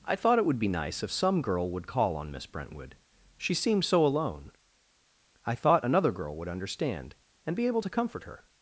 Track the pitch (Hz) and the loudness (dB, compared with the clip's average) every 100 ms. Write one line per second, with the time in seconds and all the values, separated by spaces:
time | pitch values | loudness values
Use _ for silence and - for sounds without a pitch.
0 | - 196 226 233 190 127 107 87 76 - | -4 0 4 4 2 2 0 0 -2 -4
1 | 98 - 185 190 120 90 90 90 87 127 | -6 0 2 2 2 0 0 -4 -4 0
2 | 104 78 76 69 - 82 65 73 65 - | 0 0 -6 -10 -10 -10 -10 -12 -14 -18
3 | _ _ _ _ - 175 233 208 175 175 | _ _ _ _ -4 -2 2 2 4 4
4 | 151 143 147 73 71 _ _ _ _ _ | 4 2 -2 -6 -14 _ _ _ _ _
5 | _ _ _ _ - 120 156 165 120 170 | _ _ _ _ -6 0 4 4 4 2
6 | 156 92 76 76 85 90 95 - 151 85 | 2 0 -6 -6 -6 -6 -6 -4 -4 -4
7 | 65 - _ _ - 180 240 233 202 - | -10 -16 _ _ -6 -2 0 0 -2 -2
8 | 240 - - - _ _ | -2 -6 -14 -18 _ _